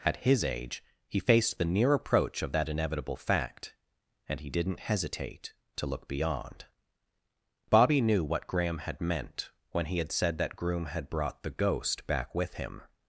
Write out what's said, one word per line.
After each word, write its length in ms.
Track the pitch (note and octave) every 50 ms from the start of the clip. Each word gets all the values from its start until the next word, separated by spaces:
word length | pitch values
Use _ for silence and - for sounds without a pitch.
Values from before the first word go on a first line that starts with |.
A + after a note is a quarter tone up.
| -
At 140 | E2 D2+
his 260 | - - B2 C3+ A2+ D#2+
age 400 | C2+ B1 A#1 A#1+ B1 - - - _ _ _ _
he 120 | _ - G2
faced 380 | - - A#2 A#2 A2 - -
the 80 | - E2+
near 280 | E2 F2 G2+ A#2 C#3 D3
approach 480 | C3 - - - G2+ D2 - - -
of 100 | - C#2 C2+
that 160 | D#2 D2 D#2
inevitable 460 | D2+ D#2 D#2+ D#2 D2+ C#2+ C2+ C2+ C2+
fact, 600 | - - - G2 E2+ B1+ - - - - - - _ _ _ _ _ _ _ _ _ _
and 120 | - D2+ C#2
he 100 | D2 C#2+
didn't 320 | C2+ E2+ E2+ F#2 F#2 -
hesitate 720 | - - A2+ F#2 F2 - - - C#2+ A1 G#1 - - - - _ _ _ _
to 100 | - D2
look 220 | C#2 C#2 C2 -
beyond. 580 | - C#2 C#2 D#2 E2 D2 A#1+ - - - - - _ _ _ _ _ _ _ _ _ _ _ _ _ _ _ _ _ _ _ _ -
Bobby 320 | A2+ A2 A#2+ C3+ D3+ C#3
knew 220 | A#2+ A2+ G#2+ F#2+ D#2+
what 240 | C#2+ E2 - -
Graham 320 | - - F2+ F2 E2+ E2 D#2
had 220 | - E2+ D#2 -
meant 500 | E2 F2 F2 D2 A1+ - - - - - _ _ _ _
when 160 | - F2 D#2+
he 100 | D2+ F2+
had 140 | E2+ E2 D#2
said 260 | - - F2+ E2+ E2
that 180 | D#2+ E2+ - -
Groom 320 | - F2 F2 F2 F2 E2+
had 220 | D2 D#2 E2+ D2 -
brought 340 | - D#2 D2+ C#2+ - _ -
the 60 | D#2+
ghost 580 | D2 - G2 G2+ D#2+ A#1+ - - - - -
back 260 | - D2+ C2 B1 - -
with 220 | E2+ F2+ - -
him. 260 | - C2+ G1+ G1+ G#1 - _ _ _ _